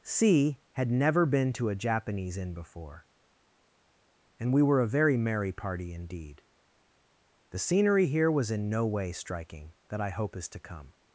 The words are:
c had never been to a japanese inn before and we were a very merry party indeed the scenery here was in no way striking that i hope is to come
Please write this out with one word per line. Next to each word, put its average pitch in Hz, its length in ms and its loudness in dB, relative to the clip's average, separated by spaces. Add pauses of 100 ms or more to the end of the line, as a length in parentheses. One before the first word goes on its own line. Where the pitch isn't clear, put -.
c 151 580 4 (100)
had 127 180 -2
never 151 380 4
been 131 260 2
to 117 160 -2
a 101 60 0
japanese 101 600 -2
inn 92 200 -6
before 80 500 -14 (1400)
and 123 120 0
we 143 80 6
were 143 200 4
a 113 80 0
very 143 280 2
merry 110 360 0
party 90 400 -6
indeed 85 500 -12 (1080)
the 92 80 -6
scenery 196 480 4
here 160 240 2
was 127 200 2
in 104 180 -2
no 113 160 0
way 101 280 -2
striking 80 600 -10 (160)
that 107 120 -6
i 101 80 -2
hope 98 260 -6
is 90 140 -8
to - 100 -14
come 73 360 -14 (200)